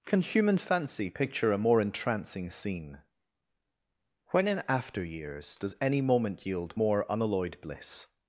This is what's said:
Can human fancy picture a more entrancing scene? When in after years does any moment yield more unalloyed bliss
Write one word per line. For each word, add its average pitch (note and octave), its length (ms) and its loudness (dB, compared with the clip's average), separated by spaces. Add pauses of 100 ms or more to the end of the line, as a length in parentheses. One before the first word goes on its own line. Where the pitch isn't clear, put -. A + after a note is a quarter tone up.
Can F#3+ 160 4
human G#3 360 2
fancy D#3 520 0
picture A2+ 440 0
a G2+ 60 4
more A2+ 240 6
entrancing G2+ 680 -2
scene? D#2 520 -2 (1300)
When F#3 200 2
in G3 200 -2
after B2 360 -2
years D2+ 540 -8
does G2 260 -6
any C#3 200 0
moment A#2+ 440 2
yield F2+ 300 -4
more G#2 340 2
unalloyed G2 520 -2
bliss - 460 -6 (220)